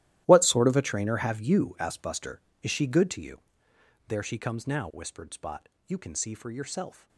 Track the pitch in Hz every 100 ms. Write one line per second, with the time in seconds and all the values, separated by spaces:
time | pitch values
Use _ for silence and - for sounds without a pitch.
0 | _ _ - 175 - 120 123 135 - 104
1 | 104 113 117 110 110 196 - - 82 -
2 | 82 78 67 - _ _ - - 143 143
3 | 185 - 69 64 _ _ _ _ _ _
4 | _ 107 - 117 127 117 135 143 87 78
5 | - - 80 - 82 76 _ _ _ 180
6 | - 76 110 107 120 120 139 - 180 -
7 | _